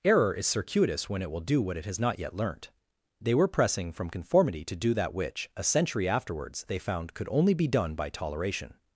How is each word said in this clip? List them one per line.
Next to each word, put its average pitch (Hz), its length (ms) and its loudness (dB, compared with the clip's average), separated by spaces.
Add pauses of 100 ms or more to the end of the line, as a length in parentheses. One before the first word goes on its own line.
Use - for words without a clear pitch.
Error 156 300 6
is 101 140 -4
circuitous 110 640 0
when 95 120 -2
it 90 80 -4
will 82 120 -4
do 135 200 2
what 90 160 -2
it 82 80 -8
has 98 140 -6
not 117 180 0
yet 82 180 -6
learnt. 95 360 -4 (480)
They 117 160 2
were 170 120 4
pressing 101 440 0
from 85 180 -6
conformity 90 560 2
to - 100 -8
do 113 200 2
that 90 180 -2
which, 82 420 -6
a - 80 -8
century 135 440 0
afterwards, 82 600 -4
they 95 120 -4
found 85 340 -4
could - 160 -8
only 175 240 4
be 160 140 0
done 101 260 0
by 76 160 -4
toleration. 78 640 -4 (220)